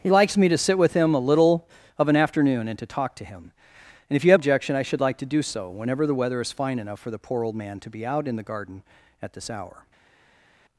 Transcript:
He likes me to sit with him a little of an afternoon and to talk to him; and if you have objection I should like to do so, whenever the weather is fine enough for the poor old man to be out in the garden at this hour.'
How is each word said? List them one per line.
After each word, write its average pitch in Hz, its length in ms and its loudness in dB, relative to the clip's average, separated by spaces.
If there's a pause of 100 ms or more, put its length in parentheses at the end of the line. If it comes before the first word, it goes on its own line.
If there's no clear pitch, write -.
He 190 80 -2
likes 196 260 4
me 190 140 6
to 165 80 4
sit 190 200 2
with 175 160 4
him 160 200 4
a 143 60 2
little 165 480 4 (300)
of 147 120 2
an 147 60 4
afternoon 139 520 2
and 110 120 -8
to 117 60 -10
talk 131 320 -6
to 107 80 -14
him; 87 260 -18 (560)
and 143 80 -2
if 135 80 0
you 180 80 8
have 190 80 8
objection 143 420 2
I 135 80 0
should 139 180 -4
like 131 180 0
to 139 60 -8
do 147 160 -2
so, 98 300 -8
whenever 123 340 -4
the 147 80 -2
weather 127 260 -2
is 117 120 -6
fine 131 260 -6
enough 104 220 -10
for - 100 -12
the 110 80 -10
poor 120 260 -6
old 113 120 -6
man 101 240 -10
to 117 100 -16
be 110 160 -12
out 147 220 -4
in 123 80 -4
the 110 80 -6
garden 98 400 -12 (400)
at 101 100 -14
this - 160 -14
hour.' 101 360 -14 (920)